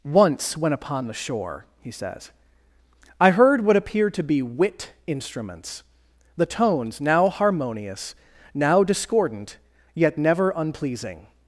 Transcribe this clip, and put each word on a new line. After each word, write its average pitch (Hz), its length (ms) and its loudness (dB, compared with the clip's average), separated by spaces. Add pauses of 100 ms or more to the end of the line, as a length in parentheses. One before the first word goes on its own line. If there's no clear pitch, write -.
"Once 156 540 2
when 156 160 0
upon 131 340 -6
the 110 60 -8
shore," 92 520 -8 (160)
he 120 100 -12
says, - 400 -12 (880)
"I 185 120 8
heard 247 320 4
what 202 140 4
appeared 208 380 0
to 175 80 -4
be 147 180 0
wit 131 520 -4 (140)
instruments, 110 760 -10 (540)
the 165 80 2
tones 151 560 -2
now 160 280 4
harmonious, 123 840 -4 (380)
now 147 300 4
discordant, 175 760 -2 (360)
yet 160 240 2
never 165 340 2
unpleasing. 123 760 -6 (200)